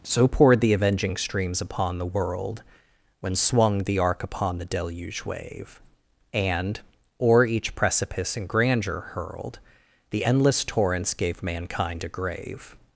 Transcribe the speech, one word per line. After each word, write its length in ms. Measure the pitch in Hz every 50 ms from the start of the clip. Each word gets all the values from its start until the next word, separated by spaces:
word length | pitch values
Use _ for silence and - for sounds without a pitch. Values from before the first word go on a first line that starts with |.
| -
So 240 | - - 120 123
poured 340 | 131 - - 151 131 127 110
the 120 | 117 110 104
avenging 420 | 92 104 101 101 95 - 92 92
streams 460 | - - - - 101 95 90 90 -
upon 380 | 92 87 - - 98 87 90 87
the 60 | 90
world 580 | 90 90 101 92 90 90 92 98 101 - 117 - - - _ _ _ _ _ _ _ _ _
When 160 | - 95 95
swung 480 | - - - 131 117 113 107 101 98 95
the 160 | - 101 95
ark 240 | 90 90 90 - -
upon 340 | - - - 104 92 87
the 80 | 87 87
deluge 600 | 87 - 90 87 85 85 87 87 87 - - -
wave, 540 | 98 90 82 82 - - - - - - - - - _ _ _ _ _ _ _ _ -
And, 460 | 113 95 95 87 85 92 98 107 - - - _ _ _ _ _ _
o'er 260 | 127 117 113 120 123
each 300 | 113 113 110 - - -
precipice 600 | - 107 95 - - - - - - 90 - -
in 120 | 117 98
grandeur 640 | 90 - 110 117 131 127 117 95 95 80 85 - - -
hurled, 460 | 90 82 87 87 85 - - - - _ - _ _ _ _ _ _ _ _
The 140 | - 107 92
endless 400 | 110 127 135 139 143 131 - -
torrents 520 | - - 117 104 90 90 90 90 - -
gave 260 | - 98 87 85 -
mankind 640 | - 87 85 85 87 - - - 95 85 85 82 85
a 60 | 85
grave. 680 | - - 92 90 82 - - - - - - - - - _ _ _